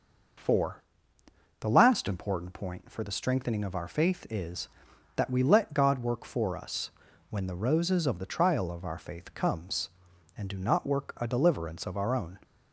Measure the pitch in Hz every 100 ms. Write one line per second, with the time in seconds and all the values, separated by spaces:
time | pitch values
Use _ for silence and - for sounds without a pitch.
0 | _ _ _ - - 107 80 - _ _
1 | _ _ - _ _ _ 113 131 240 226
2 | - 90 - 92 87 - 95 87 - -
3 | 101 - - 127 127 107 101 90 85 -
4 | 170 180 - 110 85 90 - - - -
5 | _ - 127 127 127 208 - - 139 135
6 | 120 120 - 127 101 90 - - - _
7 | - - _ 104 92 90 113 160 170 185
8 | 156 90 95 - 180 135 87 85 90 82
9 | - 82 - - 175 82 90 - - _
10 | - - - - 98 95 98 170 - 139
11 | - - 117 120 165 123 82 82 - 95
12 | 104 127 82 95 - _ _